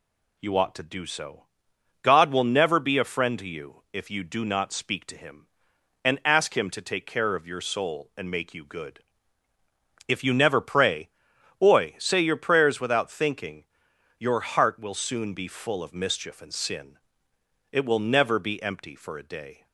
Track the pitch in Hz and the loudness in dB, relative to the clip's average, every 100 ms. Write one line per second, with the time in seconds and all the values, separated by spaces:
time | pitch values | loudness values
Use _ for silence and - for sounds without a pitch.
0 | _ _ _ _ 104 95 95 - 80 95 | _ _ _ _ -2 0 0 -4 -12 -12
1 | 85 - 73 78 _ _ _ _ _ _ | -10 -12 -14 -16 _ _ _ _ _ _
2 | 127 143 165 131 120 131 160 170 135 139 | 6 6 6 4 4 4 6 4 2 0
3 | 117 - 123 113 95 80 71 - _ 98 | 0 0 -2 -2 -8 -12 -14 -20 _ -12
4 | - 101 85 113 110 98 98 - - 98 | -8 -8 -6 -6 -2 -2 -2 -6 -6 -8
5 | - 82 80 73 _ _ _ _ _ _ | -8 -18 -18 -20 _ _ _ _ _ _
6 | 131 139 151 156 - - 98 107 - 95 | 0 0 4 4 4 -2 -2 -6 -8 -8
7 | - 120 110 90 82 90 - 101 92 76 | -4 -2 -2 -2 -8 -10 -8 -6 -6 -8
8 | 71 - 92 90 82 85 73 87 71 - | -12 -12 -6 -6 -8 -16 -14 -14 -14 -16
9 | _ _ _ _ _ _ _ _ _ _ | _ _ _ _ _ _ _ _ _ _
10 | - 123 131 127 151 127 - 139 120 78 | -6 -2 0 4 4 4 2 4 4 2
11 | 80 _ _ _ _ _ 190 147 78 - | -10 _ _ _ _ _ 6 6 2 -8
12 | - 185 160 151 - 165 151 127 123 117 | -2 0 0 -2 2 4 4 2 0 0
13 | - - 151 135 85 78 _ _ _ _ | -2 -4 -4 -4 -12 -14 _ _ _ _
14 | _ _ 117 117 - - 120 - 107 98 | _ _ -2 -2 0 2 2 2 -10 -8
15 | - 120 104 92 90 - - 98 80 90 | -6 -4 -4 -6 -10 -10 -6 -6 -6 -6
16 | 92 - - - 78 - - 85 69 71 | -4 -4 -8 -16 -12 -8 -6 -8 -10 _
17 | _ _ _ _ _ _ _ 131 131 113 | _ _ _ _ _ _ _ -4 0 0
18 | 110 135 127 110 98 104 104 95 85 69 | 2 2 4 0 -2 -6 -6 -8 -14 -16
19 | - 76 71 82 71 67 _ | -14 -14 -12 -14 -14 -20 _